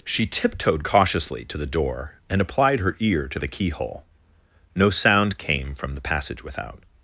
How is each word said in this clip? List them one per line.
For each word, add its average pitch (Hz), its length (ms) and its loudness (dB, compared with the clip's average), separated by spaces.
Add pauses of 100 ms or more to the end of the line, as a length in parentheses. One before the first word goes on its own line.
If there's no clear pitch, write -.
She - 200 0
tiptoed 92 600 0
cautiously 85 600 2
to - 120 -10
the 73 80 -4
door 65 500 -4 (140)
and 98 120 2
applied 135 380 2
her 92 200 -2
ear 87 280 2
to - 120 -6
the 71 80 -4
keyhole. - 580 -4 (720)
No 98 140 6
sound 104 480 2
came 69 380 -4
from 67 200 -8
the 69 60 -10
passage - 420 -6
without. 52 400 -12 (200)